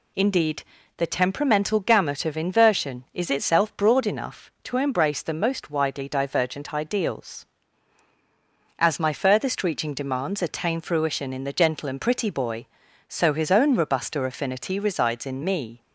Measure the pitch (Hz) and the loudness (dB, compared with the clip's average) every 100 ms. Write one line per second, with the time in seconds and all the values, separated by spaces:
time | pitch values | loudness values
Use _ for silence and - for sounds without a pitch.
0 | _ - 202 185 160 151 - _ _ - | _ -2 2 2 0 -4 -12 _ _ -6
1 | 170 - 185 - 285 202 202 214 190 220 | -6 0 0 2 2 2 2 -2 4 4
2 | 156 143 160 147 170 196 226 202 139 123 | 4 -2 -4 -2 0 6 6 4 -4 -8
3 | - - 175 277 - 165 214 - 208 254 | -10 -6 -2 -2 2 2 2 2 4 4
4 | 220 131 120 - - _ - 247 285 202 | 0 -4 -8 -12 -20 _ -4 -2 0 2
5 | 156 147 - 156 220 269 - 147 139 143 | 2 0 -4 -2 -2 -2 -6 -2 0 -2
6 | 139 139 139 139 127 143 143 151 156 208 | -4 -2 0 0 0 -4 -6 -6 -2 -2
7 | 156 107 - - - _ _ _ _ _ | -2 -4 -12 -18 -20 _ _ _ _ _
8 | _ _ _ _ _ _ _ _ 165 - | _ _ _ _ _ _ _ _ 2 4
9 | 160 151 190 214 254 - 180 156 156 143 | 0 2 4 4 4 -2 -2 -2 -4 -4
10 | 139 127 143 202 165 - 170 165 - 165 | -4 -2 -2 -2 -4 -2 -2 -4 -2 0
11 | 156 - 131 131 135 147 165 156 143 131 | 0 -2 -6 -4 -6 2 2 2 -6 -4
12 | - 247 220 143 120 113 123 _ _ _ | -2 0 -2 -2 -2 -4 -10 _ _ _
13 | _ - 160 147 156 196 294 226 156 131 | _ 0 2 2 2 4 4 2 2 0
14 | - 147 131 - 131 127 - 190 202 175 | -2 -2 -4 -2 -4 -4 -4 -2 -2 0
15 | 120 117 135 131 170 185 113 120 _ | 0 0 -6 -4 -2 -2 -4 -12 _